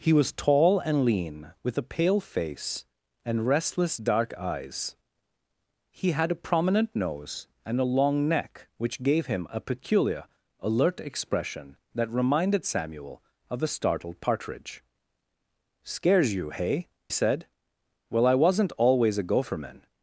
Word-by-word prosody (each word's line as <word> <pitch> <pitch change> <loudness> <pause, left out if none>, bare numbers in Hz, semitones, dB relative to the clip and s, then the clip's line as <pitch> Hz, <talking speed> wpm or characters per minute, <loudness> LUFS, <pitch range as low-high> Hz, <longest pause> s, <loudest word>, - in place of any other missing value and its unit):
He 160 - +4
was 145 -4 +5
tall 160 +7 +5
and 150 -5 +1
lean, 80 -9 -1
with 125 -1 -4
a 140 - +1
pale 175 - +2
face 80 - -5 0.4
and 115 -1 -1
restless 165 +4 +1
dark 115 +1 0
eyes. - - -5 1.0
He 185 -2 0
had 160 +2 +1
a 170 0 -4
prominent 190 +6 +2
nose 75 0 -4 0.2
and 115 +3 -1
a 130 -1 +1
long 140 +2 +3
neck, 160 -1 -2
which 120 +2 -4
gave 150 +4 +3
him 90 -3 -3
a - - -5
peculiar, - - 0 0.4
alert 130 +12 +1
expression 100 - -4 0.2
that 115 -1 -1
reminded 150 - +2
Samuel 75 -3 -5 0.3
of - - -5
a - - +2
startled 85 0 -2
partridge. - - -4 1.0
"Scares 170 - +3
you, 90 -5 -4
hey?" 140 - -2 0.2
said. - - +1 0.6
"Well, 115 +2 +4
I 130 - +6
wasn't 185 +7 +4
always 120 -3 +4
a 100 - 0
gopherman." 75 - -3
130 Hz, 140 wpm, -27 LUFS, 110-165 Hz, 1.0 s, I